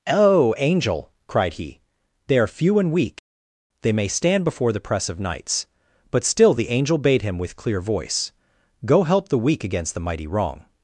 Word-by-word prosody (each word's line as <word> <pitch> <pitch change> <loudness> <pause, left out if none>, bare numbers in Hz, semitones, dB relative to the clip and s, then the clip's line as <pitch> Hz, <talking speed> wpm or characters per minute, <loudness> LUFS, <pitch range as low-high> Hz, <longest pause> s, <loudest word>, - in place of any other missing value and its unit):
"Oh, 195 - +5
Angel!" 155 +5 0 0.2
cried - - 0
he, - - -12 0.5
"they 135 -3 +3
are 110 - +3
few 180 - +1
and 185 -5 +2
weak, 175 +2 -1 0.6
They 115 - +1
may 105 -2 0
stand 175 - +1
before 125 -7 0
the 105 - -5
press - - -3
of - - -9
knights;" - - -3 0.4
But - - 0
still 220 -4 +6
the 115 -1 -3
angel 140 +7 +1
bade 135 -3 +3
him 100 -4 -5
with 90 -1 -8
clear 105 -7 -3
voice, - - -2 0.5
"Go 195 - +5
help 190 +3 +1
the 140 - +1
weak 145 +7 0
against 90 -6 -4
the - - -7
mighty 85 -2 -6
wrong." 75 - -4
135 Hz, 190 wpm, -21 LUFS, 105-175 Hz, 0.6 s, still